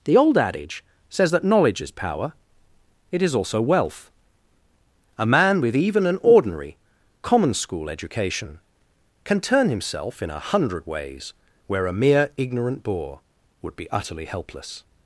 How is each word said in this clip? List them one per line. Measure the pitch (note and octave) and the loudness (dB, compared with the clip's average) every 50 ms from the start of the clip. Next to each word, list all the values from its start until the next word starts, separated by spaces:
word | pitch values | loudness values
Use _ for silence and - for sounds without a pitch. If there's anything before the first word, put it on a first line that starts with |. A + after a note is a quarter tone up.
| _ | _
The | - D#3 | 6 6
old | B3 D4 D#4+ C#4 | 6 6 6 4
adage | E3+ B2 F#2+ - D2+ D2 - - - _ _ _ _ _ _ | 4 2 0 -4 -8 -12 -12 -14 -16 _ _ _ _ _ _
says | - - F#3+ E3 | 0 0 2 2
that | E3+ E3 - | 2 2 2
knowledge | F#3+ A3 G#3+ E3 A#2+ F2+ - | 4 4 6 4 4 2 -2
is | D2+ - | -10 -12
power. | _ - - E2+ D2+ D2+ G#2+ D#3 - _ _ _ _ _ _ _ _ _ _ _ _ _ _ _ | _ -8 -6 -6 -4 -4 -6 -8 -8 _ _ _ _ _ _ _ _ _ _ _ _ _ _ _
It | - F3 | -4 -2
is | F#3 F3 C3+ | -2 0 0
also | A2 F2+ - - G#2+ | 0 -2 0 -2 -2
wealth. | A2+ C3 F3+ F3 G#2 D#2 - - - _ _ _ _ _ _ _ _ _ _ _ _ _ _ _ _ _ _ _ _ _ _ | 2 2 2 2 0 -2 -6 -14 -20 _ _ _ _ _ _ _ _ _ _ _ _ _ _ _ _ _ _ _ _ _ _
A | - A2 | -4 0
man | A2+ B2+ D3+ F#3 F#3+ G3 F#3 | 2 4 4 4 4 2 2
with | B2+ A#2 A2+ | 0 2 2
even | C3+ E3+ G#3+ G3+ G#3+ F#3+ | 2 0 2 0 0 0
an | F3 F#3 - - | 0 -2 2 6
ordinary, | A#3 A#3 G#3+ C#3+ G2+ E2+ D2+ C#2+ C#2+ - _ _ _ _ _ _ _ _ _ | 8 8 8 6 4 -6 -6 -10 -12 -14 _ _ _ _ _ _ _ _ _
common | - - A#3+ A#3+ G3 C3+ G2 | -2 2 2 4 4 2 0
school | - - - - E2 D#2 D2+ | -2 -6 -6 -8 -8 -6 -8
education, | D#2 - - D#2+ - A2 G2+ F2+ - - - D2 D2+ - _ _ _ _ _ _ _ _ _ _ _ _ _ | -10 -10 -12 -10 -6 -4 -4 -4 -4 -6 -10 -12 -16 -20 _ _ _ _ _ _ _ _ _ _ _ _ _
can | - G3+ G3 | -2 -2 -2
turn | - - B3 C#4 C4 F#3+ | 0 2 2 2 4 2
himself | A#2+ G2 - - - D2+ D2+ A2 - - F#2+ | 0 -2 -4 -6 -8 -6 -8 -8 -8 -8 -8
in | E2 | -8
a | D2+ D2+ | -8 -10
hundred | - - - G#3 D#3+ A2 F2+ E2 - | -4 -2 0 0 0 0 -2 -6 -6
ways, | E2 D#2 D#2 C#2+ C#2 C2+ C2+ - - - _ _ _ _ _ _ | -6 -8 -8 -8 -8 -12 -14 -16 -16 -18 _ _ _ _ _ _
where | - G2 F#2+ F#2 | -4 -2 -2 -2
a | F2+ F2+ | -2 0
mere | G2+ B2+ C#3 C#3+ C#3+ C#3+ C#3+ _ | 2 4 4 4 4 2 -2 _
ignorant | - C3 B2+ B2 B2 A#2+ B2 C3 - | -8 -6 -4 -4 -4 -2 -4 -4 -6
boor | _ G#2+ G2 F2 D2+ C2+ C#2+ - _ _ _ _ _ _ _ _ | _ -6 -6 -4 -6 -8 -12 -16 _ _ _ _ _ _ _ _
would | - E2 - | -12 -12 -12
be | - E2+ - | -12 -12 -6
utterly | - G#2 - - E2+ D#2+ D#2+ | -6 -6 -6 -6 -10 -12 -10
helpless. | - - F#2 D#2+ - - C#2+ - - - - _ _ _ _ _ | -10 -10 -10 -10 -12 -16 -16 -16 -16 -18 -18 _ _ _ _ _